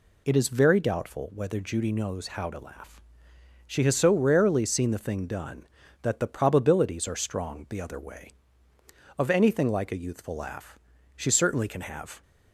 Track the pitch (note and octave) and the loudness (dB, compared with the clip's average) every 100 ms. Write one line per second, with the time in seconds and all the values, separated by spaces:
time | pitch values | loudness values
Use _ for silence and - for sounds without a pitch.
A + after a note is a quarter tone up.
0 | _ _ - C3+ A#2+ B2 C#3+ G3 A#2+ F2 | _ _ 0 2 2 4 4 6 2 -4
1 | - - C2+ G2+ G2 G#2+ F#2+ A2+ A2 G#2+ | -6 -10 -10 -8 -6 -6 -2 -2 0 -2
2 | G#2 F#2 - - F2 - - - - - | -2 -6 -8 -8 -8 -8 -16 -20 -20 -20
3 | _ - - - - - _ - C3+ C3+ | _ -20 -20 -20 -20 -20 _ 0 2 4
4 | E3 F#3+ C3 D#3+ G#3 C#3+ A2 - B2 A2 | 4 6 4 4 4 2 0 0 0 0
5 | - G2 F2+ G2+ D#2+ - - _ - _ | -2 -4 -4 -6 -8 -14 -18 _ -20 _
6 | A#2 - A#2 - C3+ D3 B2 F3+ A2+ E2+ | -4 -2 -4 2 4 4 4 4 2 -2
7 | - F2 - F#2+ E2 D2 - G2+ E2+ C#2 | -6 -6 -6 -6 -6 -10 -10 -8 -8 -10
8 | C#2 B1+ - _ _ _ _ _ - _ | -12 -16 -18 _ _ _ _ _ -20 _
9 | - - C3+ F3+ G#3+ - B2+ G#2 G2 F#2 | -16 -4 0 4 4 4 0 0 -2 -6
10 | F2 - - D#2 C2+ C#2+ - - _ _ | -8 -10 -10 -8 -8 -10 -16 -20 _ _
11 | _ - C3+ - F3 C3 G#2+ F#2+ - D#2 | _ -6 0 2 2 0 -4 -6 -10 -12
12 | D#2 - _ _ _ | -14 -18 _ _ _